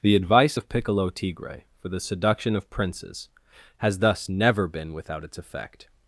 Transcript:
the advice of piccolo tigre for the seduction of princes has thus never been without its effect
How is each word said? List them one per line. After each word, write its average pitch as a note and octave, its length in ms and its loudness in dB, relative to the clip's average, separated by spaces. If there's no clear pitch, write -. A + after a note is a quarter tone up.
the G#2 120 6
advice G#2+ 420 4
of - 140 -6
piccolo G2+ 400 0
tigre - 560 -8
for G2 60 -10
the F2+ 100 -6
seduction G#2+ 560 0
of - 160 -4
princes - 580 -8
has G2+ 200 0
thus G#2 300 2
never G2+ 400 2
been D#2+ 240 -8
without D#2 320 -8
its - 120 -16
effect - 520 -14